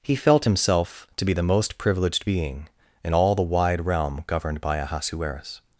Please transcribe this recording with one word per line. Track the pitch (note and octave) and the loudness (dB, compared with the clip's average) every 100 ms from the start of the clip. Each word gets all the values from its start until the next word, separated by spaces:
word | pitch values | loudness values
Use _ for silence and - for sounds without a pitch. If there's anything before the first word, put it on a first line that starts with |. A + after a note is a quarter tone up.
He | - | -2
felt | C3+ - D3+ | 0 4 4
himself | A#2 F#2+ - F2 E2+ - - - | 4 2 2 2 0 -8 -14 -4
to | |
be | F#2+ | 0
the | E2+ | 2
most | F2 G2 G#2+ - | 2 2 0 -2
privileged | G#2+ F#2 F2+ - | -2 2 0 0
being | - F#2+ D2+ C2+ D#2 _ _ _ | -2 -2 -2 -8 -14 _ _ _
in | E2+ | 0
all | E2 F#2+ | 2 4
the | G2 | 2
wide | E2+ F2 F2 F2 | 0 2 2 0
realm | E2+ E2+ D2 C#2+ - | 0 0 -2 -6 -4
governed | E2 D#2 D2+ | -4 -4 -4
by | D2+ D2+ | -2 -4
Ahasuerus. | C#2+ D#2+ - E2 D#2 C#2 - - _ | -4 -6 -6 -6 -6 -8 -14 -18 _